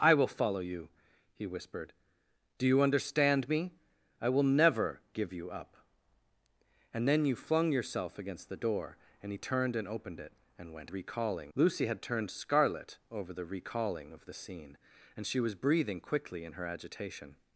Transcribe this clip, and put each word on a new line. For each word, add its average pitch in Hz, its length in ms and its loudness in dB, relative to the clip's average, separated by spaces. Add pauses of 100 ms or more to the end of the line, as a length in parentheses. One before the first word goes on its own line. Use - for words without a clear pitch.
"'I 160 140 8
will 139 120 6
follow 104 320 0
you!' 90 300 -4 (420)
he - 140 -8
whispered. 90 480 -8 (640)
'Do 127 80 -2
you 131 160 8
understand 139 680 4
me? 156 260 -2 (460)
I 120 100 0
will 135 140 4
never 135 580 4 (120)
give 101 180 -2
you 87 200 -8
up!' 90 260 -10 (1120)
"And 117 160 0
then 151 160 4
you 135 120 2
flung 160 360 0
yourself 110 460 -2
against 92 320 -10
the 92 80 -6
door, 92 400 -2 (240)
and 101 100 -6
he 101 60 -4
turned 127 380 -2
and 110 120 -2
opened 98 320 -8
it 78 140 -12 (240)
and 85 160 -12
went 78 180 -12
recalling." 90 680 -4
Lucy 147 300 2
had 110 160 -4
turned 110 280 -4
scarlet 113 680 0 (120)
over 95 240 -6
the 87 100 -6
recalling 90 680 -4
of 78 140 -18
the - 80 -12
scene, 76 440 -12 (380)
and 107 100 -6
she 127 140 0
was 117 160 0
breathing 127 440 2
quickly 90 440 -4
in 82 100 -10
her 90 120 -4
agitation. 85 720 -8 (200)